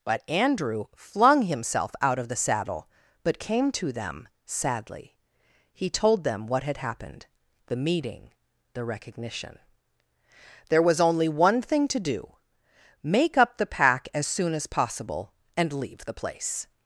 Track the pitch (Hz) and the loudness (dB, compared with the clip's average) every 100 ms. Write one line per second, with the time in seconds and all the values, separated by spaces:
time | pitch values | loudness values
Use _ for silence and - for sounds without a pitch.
0 | - 113 - 165 262 247 131 110 101 _ | -2 -4 -2 0 2 0 -2 -4 -6 _
1 | - 202 240 294 196 131 117 - 92 - | -12 4 6 6 4 -2 -2 -2 -2 0
2 | 135 127 120 120 - 107 95 82 - _ | 0 0 -4 -4 0 0 -2 -8 -10 _
3 | _ _ 170 - - 226 277 - 165 117 | _ _ -4 -4 -2 0 0 -2 -4 -4
4 | 95 71 - _ - - 143 117 110 - | -8 -10 -18 _ -10 -4 -2 -4 -6 -16
5 | - _ _ _ _ _ _ _ 185 - | -16 _ _ _ _ _ _ _ -6 2
6 | 220 220 143 104 110 127 135 139 120 - | 2 2 0 -4 -2 -2 -2 -6 -6 -8
7 | - - - _ _ _ _ 123 147 175 | -12 -16 -20 _ _ _ _ -4 0 -2
8 | 123 98 104 _ _ _ _ 123 117 107 | -4 -12 -20 _ _ _ _ -8 -6 -6
9 | - 117 117 - - - _ _ _ _ | -10 -12 -10 -10 -12 -18 _ _ _ _
10 | _ _ _ - - - _ 160 170 165 | _ _ _ -20 -20 -20 _ 4 6 4
11 | 170 165 165 151 175 240 - 302 285 262 | 4 4 0 4 4 4 0 0 2 0
12 | 165 107 - _ _ _ _ _ _ _ | -2 -6 -8 _ _ _ _ _ _ _
13 | 143 208 320 - 240 - 214 - 139 127 | 0 2 4 4 4 2 -4 4 4 4
14 | - 147 147 - 170 156 - - 123 - | -4 -4 -4 -2 -2 -2 -4 -2 -2 -4
15 | 104 80 - _ _ - 165 143 123 - | -6 -8 -8 _ _ -2 -2 -2 -8 -8
16 | - - 90 - - - - _ | -12 -8 -8 -6 -8 -8 -10 _